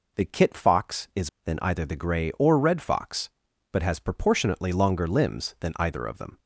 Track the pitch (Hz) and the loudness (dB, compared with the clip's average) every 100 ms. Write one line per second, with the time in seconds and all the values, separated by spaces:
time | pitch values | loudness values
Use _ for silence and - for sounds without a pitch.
0 | _ - 92 - 185 - - 90 - - | _ -4 -4 2 2 4 4 4 0 -10
1 | - 98 80 _ - 80 92 85 78 76 | -6 -6 -6 _ -6 -2 -2 -2 -4 -4
2 | 85 85 82 - 151 151 151 175 - - | -2 0 -2 2 4 4 4 0 -2 -4
3 | - - - _ _ _ _ 95 85 85 | -4 -10 -12 _ _ _ _ -2 -2 -2
4 | - - 208 226 110 90 92 90 98 90 | -6 -2 0 2 0 -2 -2 2 2 2
5 | 82 113 104 53 - - 85 78 85 65 | 0 0 0 -2 -10 -8 -8 -2 -4 -4
6 | 57 55 50 - | -8 -8 -14 -16